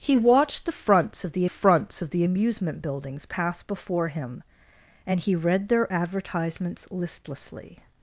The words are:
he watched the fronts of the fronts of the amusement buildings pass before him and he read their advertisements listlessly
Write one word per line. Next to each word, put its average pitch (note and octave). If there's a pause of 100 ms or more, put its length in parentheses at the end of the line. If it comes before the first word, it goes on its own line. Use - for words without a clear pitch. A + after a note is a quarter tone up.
he C#4
watched A#3+
the E4
fronts -
of E3
the F3+
fronts F#3
of D#3
the E3+
amusement F#3
buildings C#3
pass F3
before F3
him C3+ (600)
and F#3+
he F#3+
read F3
their A#3
advertisements F3
listlessly - (240)